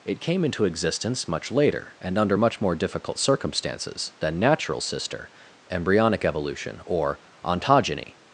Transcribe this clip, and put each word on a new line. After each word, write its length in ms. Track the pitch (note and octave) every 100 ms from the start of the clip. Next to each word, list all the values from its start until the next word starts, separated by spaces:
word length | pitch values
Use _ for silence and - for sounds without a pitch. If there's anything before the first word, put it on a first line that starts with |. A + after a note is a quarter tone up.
It 160 | - G2
came 240 | - F#3
into 220 | D#3 -
existence 600 | G2+ E2 E2 - A2 B2 -
much 240 | D#2+ -
later, 440 | A#2+ C#3+ - - -
and 160 | F#2 F#2
under 200 | G#2 G2
much 260 | A#2 -
more 120 | G2+
difficult 440 | E2 F#2+ E2+ - -
circumstances, 960 | - C3+ D#2 - C#2+ A#1 - - - -
than 200 | D#2 E2
natural 400 | B2 D#3 - B1+
sister, 500 | - C2+ - - - - - - -
embryonic 540 | F2+ E2+ G2+ A2+ F#2+
evolution 560 | E2+ D2+ C#2+ C#2 - G1+ -
or 340 | F2 C#2+ - - -
ontogeny. 720 | - - - C#3 F#2 D2 - - -